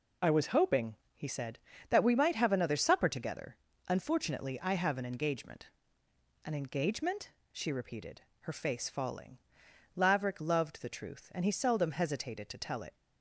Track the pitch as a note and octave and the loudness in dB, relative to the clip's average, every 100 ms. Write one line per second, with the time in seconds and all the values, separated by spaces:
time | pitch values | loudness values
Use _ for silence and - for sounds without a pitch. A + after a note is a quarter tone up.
0 | _ _ F3 D#3 - C4 F#4 C3+ A2+ G#2+ | _ _ 4 4 4 4 4 2 0 -10
1 | _ _ C#3 - A#2 A#2 _ - - A3+ | _ _ -8 -6 -6 -10 _ -20 2 4
2 | G#3+ A#3+ D#4 A3 A3+ F#3+ E3 D3 - F#4 | 6 4 2 4 2 4 2 2 4 4
3 | E3+ B2+ A#2 E2+ G1+ - _ _ - F#3 | 4 0 -6 -8 -12 -16 _ _ -2 -2
4 | - D#4+ - C#3 C3+ C3 F#3 F#3+ F3 C3 | 2 0 0 -4 -6 -6 -4 0 0 -2
5 | B2 B2 D3 C3+ - - - _ _ _ | -4 -2 -2 -2 -8 -16 -18 _ _ _
6 | _ _ _ _ - D3+ C#3 C#3 D3+ A3 | _ _ _ _ -8 -6 -4 0 0 0
7 | E4 G4+ - _ _ - E3 C3+ - A2+ | -2 -2 -10 _ _ -6 -4 -4 -4 -10
8 | D#2+ - _ _ - - D#3 A#2+ - - | -10 -16 _ _ -10 -4 -4 -2 -6 -4
9 | B2+ - - B2+ _ _ - - _ - | -4 -6 -14 -20 _ _ -20 -20 _ 2
10 | F#3 G3 G3 - D#3 E3 D3+ - A#2+ - | 4 4 0 -2 2 2 2 -6 -10 -8
11 | G2 - - - F#3 G3 B3+ A3+ E3 D3 | -10 -12 -10 -2 0 2 2 2 2 0
12 | E3 C#3+ - A2 G#2 B2 - B2+ F2 _ | -2 -2 -6 -8 -10 -10 -6 -6 -8 _
13 | _ _ | _ _